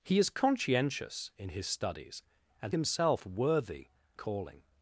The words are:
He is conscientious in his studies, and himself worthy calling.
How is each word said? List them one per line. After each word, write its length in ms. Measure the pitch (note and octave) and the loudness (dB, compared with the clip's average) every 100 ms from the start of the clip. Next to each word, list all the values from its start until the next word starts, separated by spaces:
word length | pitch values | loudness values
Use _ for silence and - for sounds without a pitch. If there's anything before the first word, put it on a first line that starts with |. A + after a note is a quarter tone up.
He 160 | - F#3+ | 4 4
is 100 | G3 | 4
conscientious 1000 | - C4 C4 - B2 C#3 - - - - - | 2 2 2 2 2 2 -2 -8 -10 -12 -10
in 120 | G2 | -8
his 180 | F2 F#2 | -6 -6
studies, 560 | - G2+ - C2+ - _ _ _ _ | -2 -4 -4 -12 -16 _ _ _ _
and 140 | G#2+ | -2
himself 560 | E3 D3+ - E3 B2+ | 0 0 2 2 2
worthy 640 | G2 F#2 C#3 D#3+ G#2+ D2 - _ _ | -2 0 4 4 0 -10 -10 _ _
calling. 500 | - - G2+ D#2+ C#2+ _ _ | -10 -6 -4 -6 -12 _ _